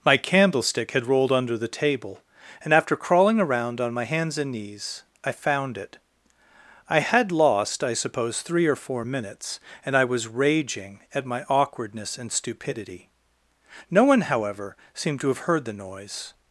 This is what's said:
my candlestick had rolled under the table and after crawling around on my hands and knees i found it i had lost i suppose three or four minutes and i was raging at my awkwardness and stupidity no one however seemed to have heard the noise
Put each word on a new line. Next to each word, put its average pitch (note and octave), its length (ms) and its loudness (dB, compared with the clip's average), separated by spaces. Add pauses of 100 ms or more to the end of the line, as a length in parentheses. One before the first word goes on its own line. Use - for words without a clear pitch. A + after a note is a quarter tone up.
my C#3 140 6
candlestick C#3+ 720 2
had B2+ 140 0
rolled C3+ 260 2
under B2+ 280 0
the A2+ 80 -4
table A#2 540 -4 (420)
and D#3 100 2
after D#3+ 220 4
crawling G3 440 4
around A#2+ 400 0
on A#2+ 140 -2
my A#2+ 120 -2
hands D#3 360 -2
and C#3 140 -4
knees G#2 500 -10 (220)
i C3+ 80 -2
found C#3 440 -2
it - 220 -14 (920)
i D#3+ 120 2
had A3 320 2
lost B2+ 500 2
i A#2+ 120 -2
suppose A#2 460 -4
three E3+ 260 0
or C#3+ 100 2
four A#2+ 280 -8
minutes A#2 560 -8 (260)
and C3+ 120 2
i C3 80 6
was A#2+ 220 0
raging A#2 760 -2 (140)
at C#3 100 -4
my B2 240 -6
awkwardness A2+ 680 -2
and A#2 120 -10
stupidity A2 760 -8 (800)
no G3+ 160 6
one C4+ 160 6
however G#2 560 -2 (160)
seemed C#3+ 280 -4
to C#3 80 0
have - 200 -2
heard D#3 160 0
the A2+ 80 -8
noise G2 640 -14 (160)